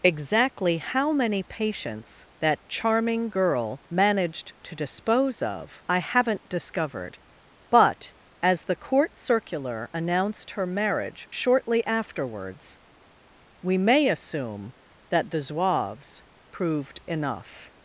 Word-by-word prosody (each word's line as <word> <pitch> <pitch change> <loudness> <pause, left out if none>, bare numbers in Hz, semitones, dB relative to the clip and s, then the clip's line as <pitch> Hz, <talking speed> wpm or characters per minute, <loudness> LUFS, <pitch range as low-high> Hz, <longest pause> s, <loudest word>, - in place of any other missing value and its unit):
Exactly 180 - +3
how 270 - +1
many 225 -9 +1
patients 180 - -5
that 155 -2 +1
charming 230 +1 +1
girl 140 - 0
managed 185 -2 +2
to 170 - -12
dispose 225 - 0
of - - -6
I 180 0 +3
haven't 230 +2 +1
discovered, 155 - -3 0.5
but, - - +6 0.3
as 180 -2 +4
the 185 - -1
Court 275 - +1
Circular 140 - -2
announced 180 +5 -1
her 195 - -2
marriage 200 +3 -2
shortly 235 -2 +2
afterwards, 115 - -4 0.8
we 185 +1 +1
may 250 +9 +6
assume 120 - -2 0.4
that 170 -2 +2
the 160 - -2
Zouaves 165 +7 -2 0.3
proved 155 -7 -3
enough. 150 -7 -5
180 Hz, 110 wpm, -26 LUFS, 150-225 Hz, 0.8 s, but